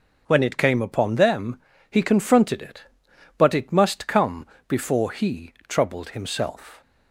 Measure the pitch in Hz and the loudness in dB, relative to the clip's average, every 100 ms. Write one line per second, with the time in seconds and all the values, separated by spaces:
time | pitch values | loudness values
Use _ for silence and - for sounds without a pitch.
0 | _ _ _ 151 127 - 139 123 110 - | _ _ _ 2 2 0 0 0 -2 -2
1 | 107 117 214 156 104 123 _ _ _ 214 | -2 2 2 0 -6 -12 _ _ _ -2
2 | - 214 - 247 220 117 - - - _ | 2 0 4 4 4 -2 -10 -20 -20 _
3 | _ _ - _ 139 143 - 175 196 - | _ _ -20 _ 2 2 0 2 2 -2
4 | - 214 131 87 - _ _ 127 - 127 | -2 0 0 -6 -16 _ _ -6 -2 -2
5 | 107 - 180 90 82 _ _ - 107 87 | -2 -4 -6 -6 -14 _ _ -2 -2 -4
6 | 85 113 98 - 110 - - - _ _ | -12 -12 -8 -6 -6 -6 -20 -20 _ _
7 | _ | _